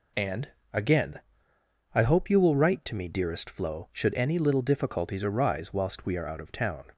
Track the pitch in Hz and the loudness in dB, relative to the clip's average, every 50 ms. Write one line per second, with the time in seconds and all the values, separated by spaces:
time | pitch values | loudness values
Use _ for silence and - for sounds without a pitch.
0 | _ _ _ 117 101 98 92 107 143 - _ _ _ _ - 107 104 123 156 143 | _ _ _ -6 -4 -4 -4 -6 -8 -10 _ _ _ _ -4 -4 2 4 2 2
1 | 80 69 76 - _ _ _ _ _ _ _ _ _ _ _ _ _ _ - 117 | 2 -2 -8 -16 _ _ _ _ _ _ _ _ _ _ _ _ _ _ 2 2
2 | 117 113 156 185 - - 202 196 185 170 147 139 147 175 190 165 _ - 117 101 | 4 4 4 2 4 4 4 6 6 6 6 4 4 4 2 0 _ -8 -6 -6
3 | 90 85 87 95 90 85 82 - - - - - 92 80 78 80 87 _ _ - | -6 -4 -2 -2 -2 -2 -2 -6 -8 -12 -6 -6 -4 -4 -4 -8 -10 _ _ -2
4 | - 107 - - 123 143 165 175 160 147 135 135 123 135 139 - - 127 - - | -2 0 0 0 0 0 0 2 2 2 2 2 2 2 0 0 0 -4 -2 -4
5 | 87 - 101 95 104 104 101 117 139 120 82 - - - - 98 95 92 - - | -4 -2 -4 -2 -2 -2 0 0 0 0 0 -2 -6 -4 -2 -2 -2 -2 -4 -6
6 | - - 90 87 80 73 80 76 80 - - - 123 104 80 67 - - _ | -4 -2 -2 -2 -4 -6 -8 -8 -10 -14 -6 -4 -4 -4 -4 -6 -12 -18 _